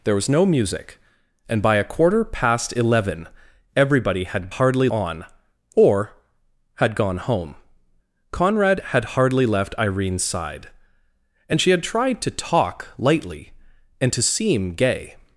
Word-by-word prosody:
There 105 - +1
was 100 0 -1
no 155 +7 +4
music, 135 - -2 0.5
and 115 -2 -2
by 110 0 +4
a 100 - +3
quarter 180 - +2
past 120 - -1
eleven 115 -9 0 0.5
everybody 130 -9 +2
had 90 0 -7
hardly 130 0 +3
on, 95 -7 -3 0.5
or 100 0 +4 0.6
had 115 -3 0
gone 95 -2 -1
home. 85 -5 -4 0.8
Conrad 195 +1 +2
had 125 - -1
hardly 130 0 +3
left 100 -3 -2
Irene's 95 -4 -1
side, - - -6 0.8
and 155 - +1
she 185 - +4
had 180 -2 +4
tried 240 +5 -1
to - - -1
talk - - -1
lightly - - -1 0.5
and 130 -2 +1
to 120 - -1
seem 105 - +1
gay. 125 +7 -1
115 Hz, 135 wpm, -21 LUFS, 100-145 Hz, 0.8 s, no